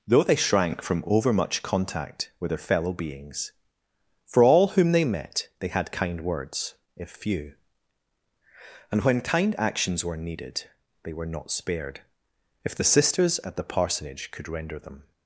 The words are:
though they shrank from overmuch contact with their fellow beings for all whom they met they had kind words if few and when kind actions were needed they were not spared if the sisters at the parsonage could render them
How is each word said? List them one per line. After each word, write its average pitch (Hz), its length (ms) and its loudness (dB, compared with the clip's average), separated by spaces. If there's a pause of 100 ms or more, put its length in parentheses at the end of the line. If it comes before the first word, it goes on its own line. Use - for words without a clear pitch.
though 127 160 6
they 175 120 4
shrank 92 460 2
from 85 240 -2
overmuch 107 560 2
contact - 760 -4
with 85 100 -4
their 78 80 -2
fellow 87 340 0
beings 73 600 -8 (760)
for - 180 6
all 165 260 8
whom 170 240 4
they 170 120 4
met - 440 -4 (100)
they - 80 -4
had 92 240 -2
kind 87 300 -2
words 80 540 -6 (200)
if - 160 -12
few 76 420 -6 (1400)
and 104 120 0
when 123 180 2
kind 190 380 0
actions 95 440 -2
were 85 140 -4
needed 80 500 -8 (360)
they 82 100 -8
were 82 140 -6
not 80 240 -8
spared 76 500 -4 (640)
if - 80 -2
the - 100 -4
sisters 170 600 4
at 90 140 -8
the 85 60 -4
parsonage 78 680 -4
could - 180 -12
render 80 300 -8
them 69 240 -16 (220)